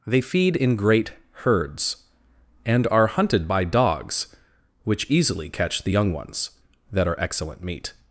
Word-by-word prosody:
They 130 +4 +3
feed 185 +6 +2
in 130 -7 +2
great 110 +1 +3 0.3
Herds, - - 0 0.6
and 120 +1 +2
are 110 0 +5
hunted 190 - +1
by 95 -1 +1
Dogs, 85 - 0 0.5
which 105 +2 -2
easily 140 - +2
catch - - -2
the 95 - -2
young 100 -2 +2
ones, 75 - -6 0.4
that - - +1
are - - -2
excellent 90 - -4
Meat. 90 -1 -8
110 Hz, 150 wpm, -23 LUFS, 95-130 Hz, 0.6 s, are